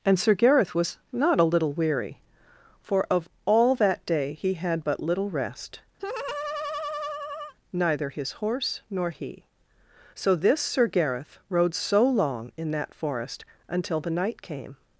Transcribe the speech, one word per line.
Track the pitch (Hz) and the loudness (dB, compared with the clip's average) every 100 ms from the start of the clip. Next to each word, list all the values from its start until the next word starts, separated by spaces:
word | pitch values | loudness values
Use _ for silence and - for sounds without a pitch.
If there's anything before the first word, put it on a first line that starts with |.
And | - 190 | 4 4
Sir | - | 4
Gareth | 202 240 285 196 | 6 6 6 4
was | 170 170 - _ | 0 -2 -4 _
not | 240 302 262 | -2 2 4
a | |
little | 165 170 156 | 4 4 0
weary, | 147 160 139 104 - _ _ _ - _ _ | 0 0 0 -4 -10 _ _ _ -20 _ _
for | - 190 - | -2 0 2
of | 185 165 _ | 0 -2 _
all | - 220 247 | 2 4 4
that | 262 202 - | 4 2 2
day | - 160 139 | 0 0 0
he | 147 190 | -2 -2
had | 180 175 165 | -2 -2 0
but | 156 - | 0 -2
little | 151 175 202 | 0 -2 0
rest, | 160 113 127 - - _ _ 392 440 554 571 587 587 587 605 605 605 605 605 587 605 605 _ _ | -2 -4 -6 -16 -18 _ _ -8 -6 -6 -6 -6 -6 -6 -6 -6 -6 -8 -8 -10 -10 -12 _ _
neither | 180 175 151 143 | -2 -2 -2 -4
his | 151 135 | -6 -10
horse | - 214 254 - - _ | -6 -4 -4 -6 -10 _
nor | 185 175 | -4 -4
he. | 165 - - _ _ _ _ _ _ - | -6 -10 -12 _ _ _ _ _ _ -20
So | - 196 | -4 2
this | 175 190 294 | 4 4 2
Sir | - - 226 | 0 0 2
Gareth | 185 147 127 151 - _ | 2 0 -2 -8 -20 _
rode | 175 175 | 2 2
so | - - 202 | 0 0 4
long | 254 247 147 120 117 - | 4 2 0 -2 -8 -6
in | 160 | -4
that | 151 - | -4 -6
forest | - 151 127 117 - - _ - | -6 -4 -4 -6 -10 -16 _ -6
until | 180 175 160 | -4 -2 -4
the | 165 | -2
night | 165 196 - | -2 -2 -6
came. | - 143 - 135 _ | -10 -10 -10 -16 _